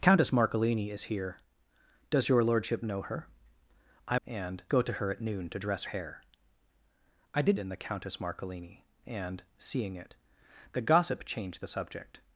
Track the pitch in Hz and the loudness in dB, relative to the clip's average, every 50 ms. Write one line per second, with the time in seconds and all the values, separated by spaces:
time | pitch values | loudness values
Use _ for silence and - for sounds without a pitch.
0 | - 190 196 175 143 - 127 123 113 - - 110 113 117 117 110 104 104 104 101 | 8 8 6 6 6 4 4 4 4 4 2 0 2 2 2 0 -2 -4 -4 -6
1 | - - 110 98 95 92 - - _ _ _ _ _ _ _ _ _ _ _ _ | -4 -2 -2 -4 -4 -6 -8 -10 _ _ _ _ _ _ _ _ _ _ _ _
2 | _ _ - 139 120 - 131 120 113 117 117 113 104 - 120 101 120 107 101 98 | _ _ 2 2 4 6 6 6 6 6 4 2 2 0 -2 -2 0 -4 -4 -4
3 | 92 - 117 156 - - - - - - _ _ _ _ _ _ _ _ _ _ | -4 -4 -6 -8 -8 -12 -20 -20 -20 -20 _ _ _ _ _ _ _ _ _ _
4 | _ - 123 127 _ - 120 104 92 90 92 92 - _ - 127 120 - 104 - | _ -2 -2 -2 _ -4 -8 -6 -6 -6 -6 -8 -2 _ 2 2 2 2 -2 -2
5 | 107 98 98 - 113 113 104 95 90 85 - 101 95 101 98 95 - - - 98 | -2 -2 -2 -2 -4 -4 -4 -4 -6 -6 -6 -4 -2 -2 -2 -2 -4 -6 -6 -6
6 | 85 76 71 - _ _ _ _ _ _ _ _ _ _ _ _ _ _ _ _ | -6 -8 -12 -16 _ _ _ _ _ _ _ _ _ _ _ _ _ _ _ _
7 | _ _ _ _ _ _ - 147 143 190 202 101 98 95 92 - - - 110 95 | _ _ _ _ _ _ -2 2 2 4 2 2 -2 -6 -6 -8 -4 -6 -6 -4
8 | - 98 - - 92 87 87 - - 92 92 87 87 87 92 - _ _ _ _ | -4 -8 -6 -4 -4 -4 -4 -6 -8 -8 -8 -8 -10 -14 -18 -20 _ _ _ _
9 | _ - 120 101 92 90 92 90 - _ _ _ - - - 135 110 98 95 90 | _ -10 -8 -6 -6 -6 -6 -8 -10 _ _ _ -4 -2 -2 -2 -2 -2 -6 -10
10 | - - - _ _ _ _ _ _ _ - - - - - 131 113 127 156 175 | -12 -16 -20 _ _ _ _ _ _ _ -20 -20 -20 -6 -6 -4 2 6 6 6
11 | 170 - - - - - - 117 101 95 92 - - - - 101 92 - - 98 | 6 2 -4 -4 -4 -8 -6 -6 -6 -6 -8 -8 -6 -4 -4 -4 -6 -6 -10 -12
12 | 98 - - - _ _ _ | -12 -14 -20 -20 _ _ _